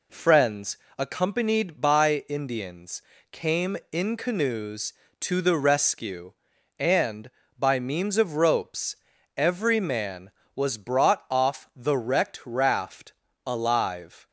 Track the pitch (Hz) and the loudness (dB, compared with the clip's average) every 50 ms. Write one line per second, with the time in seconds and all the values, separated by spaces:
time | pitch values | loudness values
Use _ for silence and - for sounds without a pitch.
0 | _ _ - - - 165 160 151 131 113 104 104 101 - - _ _ _ _ - | _ _ -20 -2 4 6 8 8 6 4 0 -6 -10 -10 -12 _ _ _ _ -8
1 | 139 - - - 185 196 196 247 226 214 220 220 214 180 151 123 131 147 147 151 | -8 -6 -2 -2 -2 0 0 -2 0 2 2 0 0 -2 -6 -2 2 4 4 4
2 | 156 156 151 143 - - 143 147 143 127 120 110 98 90 90 87 87 87 - - | 4 4 2 0 -2 -6 -6 -6 -4 -4 -4 -6 -6 -8 -10 -14 -16 -16 -16 -16
3 | _ _ _ _ _ _ - - - 156 160 170 180 185 196 - _ _ - 165 | _ _ _ _ _ _ -18 -6 -2 -2 0 0 -2 -2 -4 -6 _ _ -4 -2
4 | 185 214 233 220 - 254 233 185 147 131 117 110 107 104 104 110 - - _ _ | -2 -2 -4 -4 -4 -4 -2 0 0 0 0 -4 -6 -8 -8 -8 -10 -10 _ _
5 | _ _ _ _ - - 180 180 170 180 175 151 135 143 143 143 - - - - | _ _ _ _ -6 -2 -2 2 2 2 2 4 4 4 4 4 2 -2 -2 -4
6 | 117 101 95 87 87 92 _ _ _ _ _ _ _ _ _ _ 139 165 190 180 | -6 -8 -8 -8 -10 -16 _ _ _ _ _ _ _ _ _ _ 0 2 2 2
7 | 143 117 107 107 107 123 _ _ _ _ _ _ 135 135 135 127 123 127 143 165 | 2 0 -4 -10 -14 -16 _ _ _ _ _ _ 0 2 2 2 0 -2 -2 -2
8 | 190 208 190 208 220 175 151 151 165 165 143 107 90 _ - - - - - _ | -2 0 2 0 0 0 2 2 4 4 4 2 0 _ -12 -10 -10 -10 -10 _
9 | _ _ _ _ _ _ _ - 143 170 180 175 214 233 226 220 196 156 131 113 | _ _ _ _ _ _ _ 0 0 0 0 0 0 0 0 0 0 -2 -2 -2
10 | 104 98 92 87 92 101 _ _ _ _ _ 131 139 139 113 107 95 117 127 131 | -4 -6 -8 -12 -16 -20 _ _ _ _ _ -2 -2 -2 -2 -6 -6 -2 2 4
11 | 143 175 202 - _ _ 131 127 131 135 139 - - _ _ 127 120 147 143 131 | 4 4 4 2 _ _ 0 2 2 2 0 -4 -20 _ _ -6 -2 0 0 0
12 | 113 117 - - 196 - - - - 123 117 127 135 135 120 101 92 - - - | 0 0 0 0 0 -2 -8 -18 -12 -6 -2 2 2 2 2 0 -4 -8 -14 -20
13 | - - _ _ _ _ _ _ _ 131 123 117 113 117 120 120 110 95 92 90 | -20 -20 _ _ _ _ _ _ _ -6 -4 -2 0 0 2 2 0 -2 -4 -8
14 | 87 85 - - - _ | -12 -16 -20 -20 -20 _